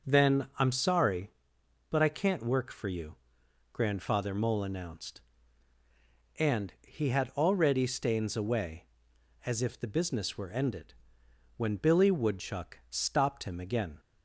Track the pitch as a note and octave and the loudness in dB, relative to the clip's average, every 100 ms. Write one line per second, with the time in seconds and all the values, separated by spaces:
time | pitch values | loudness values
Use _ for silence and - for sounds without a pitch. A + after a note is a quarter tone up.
0 | C#3 C#3+ C#3 C#3 B2+ - C3 B2+ - F3+ | 4 4 6 4 0 0 0 2 0 2
1 | A#2+ F#2 G2 _ _ _ _ _ _ D#3 | 2 0 -8 _ _ _ _ _ _ 2
2 | D#3 - G3 F3 A#2 C3 B2+ - G2+ F2 | 2 2 -2 0 0 -2 -2 -8 -6 -4
3 | D#2 - _ _ _ _ _ - A2 G2 | -8 -14 _ _ _ _ _ -4 -2 -2
4 | - G#2+ G2+ G2 A2+ A2 G2 F#2+ F2 E2 | -2 -2 0 -2 0 0 -2 -6 -8 -12
5 | - - _ _ _ _ _ _ _ _ | -16 -16 _ _ _ _ _ _ _ _
6 | _ _ _ - D#3 A2+ G2 - - - | _ _ _ -2 0 0 -2 -10 -20 -4
7 | D3 C3 B2+ - E3 G3+ D3+ C3 B2+ - | 0 0 0 0 2 4 4 4 0 0
8 | B2+ A2+ G#2+ A#2 G#2 A#2 E2+ D#2 _ _ | 0 0 0 -2 0 -2 -2 -8 _ _
9 | _ _ _ _ - A2+ A#2+ - A2 D3+ | _ _ _ _ -6 -2 -2 -4 -4 -2
10 | F3 A#2 - - F#2 A2 C#3 E2+ - - | 0 -2 -4 -6 -6 -2 -2 -2 -12 -20
11 | - - _ - _ - A2+ G#2 D#3 E3+ | -20 -20 _ -20 _ -4 -2 2 4 6
12 | G3 F3 A2 F#2+ - F#2+ E2+ - - - | 4 4 0 0 -6 -8 -8 -16 -12 -8
13 | - D3+ C#3 - - F2 F2+ A#2 F2+ D2 | -2 2 0 -2 -8 -8 -4 -2 -4 -10
14 | _ _ | _ _